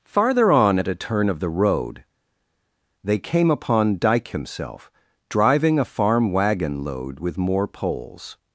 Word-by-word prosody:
Farther 225 0 +3
on 100 - +5
at 95 - -2
a 95 - -2
turn 105 -2 -1
of 90 -6 -4
the 90 - -3
road, 100 +5 -1 1.0
they 105 +1 0
came 170 - +1
upon 110 -8 +1
Dyke 115 +4 +1
himself, - - -9 0.4
driving 145 +9 +3
a 135 - +2
farm 110 -1 0
wagon 90 -8 -1
load 65 -1 -8
with 90 +2 -6
more 95 +2 -1
poles. - - -8
105 Hz, 145 wpm, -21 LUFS, 95-120 Hz, 1.0 s, on